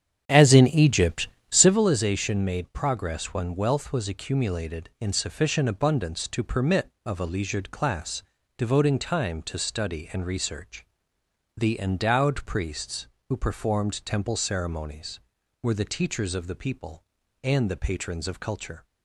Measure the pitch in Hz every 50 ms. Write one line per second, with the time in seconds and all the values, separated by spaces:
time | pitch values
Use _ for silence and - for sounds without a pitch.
0 | _ _ _ _ _ - 139 147 151 127 135 131 127 123 - 156 151 147 113 -
1 | 90 85 - - - - _ _ _ _ - - - 190 190 226 220 196 147 107
2 | 110 104 98 - - - 107 101 98 95 90 90 87 _ - - - 143 131 98
3 | 95 82 80 80 - - - 95 90 87 87 92 101 113 139 147 - - - 127
4 | 104 98 95 - - - 135 135 127 101 90 85 82 80 80 82 - - _ _
5 | 113 101 98 - - 104 - - 156 151 - 160 139 123 104 - 143 151 156 131
6 | 92 80 82 - - - - - - - - - 127 151 190 170 - - _ _
7 | _ 110 101 87 90 82 87 98 101 90 - 101 95 - - - 151 139 104 80
8 | - - - - _ _ _ _ _ _ _ - 127 110 131 143 143 147 139 123
9 | - - 175 170 127 87 82 80 - - - 85 - - - 117 107 98 85 76
10 | 76 - - 95 90 90 92 90 - - 80 71 69 _ - - - _ _ _
11 | _ _ _ _ _ _ _ _ _ _ _ - 113 110 113 - 98 98 95 90
12 | 110 110 120 131 143 147 135 - - - - 110 85 80 76 - - - - -
13 | - - _ _ _ _ 135 - - 113 95 - - 113 104 104 104 104 - -
14 | _ - - 104 95 - 113 - - - 104 92 87 85 80 78 78 76 73 76
15 | 80 - - - _ _ _ _ _ _ _ _ - 117 110 101 101 - - -
16 | 175 - - - 107 90 87 92 85 92 87 - - 135 123 - - 80 80 -
17 | _ _ _ _ _ _ _ _ - 131 139 139 120 95 87 - - - 95 87
18 | - - 87 85 78 92 87 - - - 104 - - - 85 - _ _ _ _